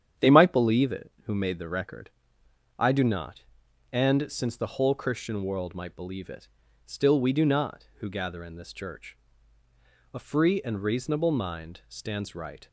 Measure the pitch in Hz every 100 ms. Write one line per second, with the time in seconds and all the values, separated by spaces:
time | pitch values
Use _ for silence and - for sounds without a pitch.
0 | _ _ 131 147 180 127 117 117 135 95
1 | - _ - 101 95 87 85 90 92 55
2 | - _ _ _ _ _ _ - 123 135
3 | 123 95 67 - _ - _ _ _ 123
4 | 135 139 147 - 123 - 107 - 135 139
5 | 131 120 - 107 95 95 90 87 90 -
6 | 90 95 90 - - _ _ _ - -
7 | 139 147 127 135 156 139 131 - - _
8 | 104 98 92 87 85 85 85 - 95 76
9 | - _ _ _ _ _ _ _ _ _
10 | _ 123 - 147 165 196 123 104 104 123
11 | 139 151 165 143 92 82 80 87 _ -
12 | - 104 101 85 78 71 -